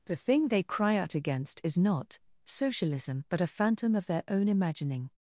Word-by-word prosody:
The 175 - -3
thing 280 - +2
they 210 -7 +2
cry 210 +4 +1
out 190 - -2
against 140 -3 -2
is 165 0 0
not 195 +3 +1 0.3
Socialism 150 - 0
but 175 - -1
a 180 - +2
phantom 220 +5 +1
of 200 -2 -2
their 170 -2 -1
own 200 -1 +1
imagining. 150 -9 -1
185 Hz, 180 wpm, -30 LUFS, 150-210 Hz, 0.3 s, thing